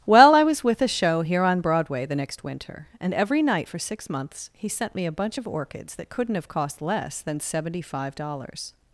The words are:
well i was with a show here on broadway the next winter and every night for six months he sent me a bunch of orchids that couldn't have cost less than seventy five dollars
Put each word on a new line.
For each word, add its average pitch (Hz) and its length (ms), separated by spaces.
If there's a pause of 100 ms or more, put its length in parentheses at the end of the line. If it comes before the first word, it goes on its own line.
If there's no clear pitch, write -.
well 262 280
i 302 100
was 311 200
with 233 180
a 254 60
show 165 360
here 180 200
on 185 160
broadway 160 460
the 147 100
next - 260
winter - 460 (140)
and 180 120
every 269 300
night 214 260
for 170 120
six - 320
months 139 440
he 214 140
sent - 260
me 185 120
a 160 40
bunch 202 280
of 240 100
orchids - 480
that - 140
couldn't 240 260
have 165 140
cost 143 320
less 151 400
than 151 180
seventy 165 420
five 139 320
dollars 147 640 (180)